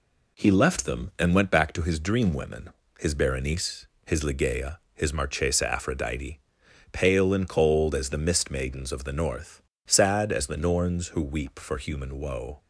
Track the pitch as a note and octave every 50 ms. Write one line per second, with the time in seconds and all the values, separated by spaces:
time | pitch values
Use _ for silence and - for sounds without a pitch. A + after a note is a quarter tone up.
0 | _ _ _ _ _ _ _ - - G#2 F#2+ F#2+ B2+ F3 - - - - C2 A#1
1 | C2 - _ - E2 E2+ F2 G2 G2+ F#2 - D#2+ D#2 - - F2+ D#2 F2 E2 D2+
2 | D#2 F#2 G#2+ B2 A#2 F2+ D2+ B1+ - - G#1+ A#1+ - - _ _ _ _ _ -
3 | - D#2+ D2 C#2+ E2 C#2 B1+ C2 C2+ C#2+ D#2+ F2+ - - - - - _ _ _
4 | _ - E2+ D#2 D2 D2 C#2 C#2 D2+ C2 B1+ B1+ C2+ C2+ D#2+ - _ _ _ -
5 | D#2 C#2 C2+ - C#2 C#2+ - - D2+ C2 B1 - - A#1 B1 - - C2 C2 C2+
6 | A#1 A#1 B1 B1+ C2+ C2 D2+ _ _ _ _ _ _ _ - - - - - -
7 | - F#2 F#2+ F#2+ F#2+ F#2 G2 F#2+ F#2+ F2 - D#2+ D#2+ D#2 D#2 D#2 D#2 D#2 D2 C#2
8 | C2+ C#2 D2+ D2+ D#2 F2 E2 - - - C#2 C2+ C2 C2 C2 C2+ C2 C2 C#2 B1
9 | B1+ C2+ C#2 D2+ E2 D2 A#1+ - - - - - _ _ _ _ _ - - -
10 | G2+ G2 G2+ G#2 G#2+ G#2+ - - - - D#2 D#2 E2 F2 F2 F2 F2 F2+ F2 F2
11 | F2 - - F2 D#2 C#2 D2+ D#2 C2+ - _ - - - D2 C2+ - - D2+ C#2
12 | C2+ C2 C#2 C2+ D2 C#2+ B1+ A#1+ A#1+ B1 D#2 - _